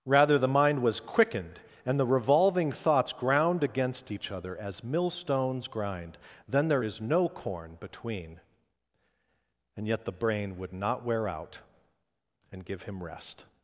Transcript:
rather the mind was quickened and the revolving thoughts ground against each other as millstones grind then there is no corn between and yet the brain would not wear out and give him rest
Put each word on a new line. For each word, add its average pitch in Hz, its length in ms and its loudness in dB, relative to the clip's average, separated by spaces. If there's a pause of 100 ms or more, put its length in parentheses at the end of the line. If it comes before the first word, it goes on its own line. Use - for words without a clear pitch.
rather 143 320 6
the 127 100 4
mind 143 340 4
was 117 180 2
quickened 87 600 0 (260)
and 135 140 2
the 135 60 4
revolving 147 680 4
thoughts 135 420 2
ground 151 500 2
against 127 480 -2
each 101 200 -6
other 92 260 -6
as 101 260 -8
millstones 135 840 -2
grind 92 500 -6 (300)
then 143 200 2
there 139 160 2
is 110 200 -4
no 160 260 2
corn 82 520 -8
between 90 600 -8 (1400)
and 107 120 -6
yet 110 180 -2
the 101 60 -4
brain 101 460 -2
would 90 160 -8
not 113 300 -4
wear 113 240 -2
out 82 320 -8 (920)
and 92 140 -12
give 95 180 -8
him 95 200 -10
rest - 420 -14 (180)